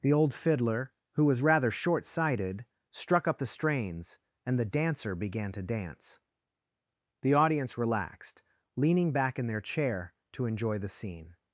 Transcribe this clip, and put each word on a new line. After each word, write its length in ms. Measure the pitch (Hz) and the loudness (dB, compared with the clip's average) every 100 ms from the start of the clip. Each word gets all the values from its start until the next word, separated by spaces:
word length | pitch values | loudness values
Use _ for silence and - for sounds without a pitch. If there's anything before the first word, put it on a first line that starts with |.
The 120 | 139 | 4
old 200 | 147 156 | 4 4
fiddler, 600 | - 165 147 117 113 131 _ _ | 2 0 2 2 0 -6 _ _
who 120 | - | 2
was 160 | 147 123 | 2 4
rather 300 | 147 160 123 | 4 4 4
short 340 | - 175 165 | 0 0 0
sighted, 600 | - - 160 117 95 98 - _ _ | -2 -2 0 0 -2 -6 -12 _ _
struck 380 | - - 175 165 | -12 2 2 2
up 120 | 151 | -2
the 80 | |
strains, 720 | 127 - 156 143 101 85 85 - _ _ | -4 0 0 0 -2 -6 -10 -16 _ _
and 120 | - 127 | -2 0
the 80 | |
dancer 500 | 107 147 165 147 107 | 2 0 0 -2 -4
began 360 | 90 101 107 101 | -4 -4 -4 -6
to 100 | 98 | -6
dance. 580 | 92 113 90 - - - _ _ _ _ _ _ _ _ _ _ | -4 -4 -4 -10 -16 -18 _ _ _ _ _ _ _ _ _ _
The 120 | 131 | 2
audience 440 | 143 160 151 127 - | 4 4 2 -2 -2
relaxed, 640 | 117 110 82 - - - _ _ _ | 0 0 -2 -10 -18 -18 _ _ _
leaning 360 | - 147 180 170 | 0 2 4 2
back 260 | 139 131 131 | 0 -2 -2
in 100 | 120 | -4
their 140 | 110 | -4
chair 520 | - - 139 98 87 _ _ | -4 -2 0 -2 -6 _ _
to 140 | - | -6
enjoy 320 | 120 110 110 107 | -4 -2 -2 -2
the 120 | 98 | -4
scene. 460 | - 104 85 82 85 _ | -6 -8 -10 -16 -20 _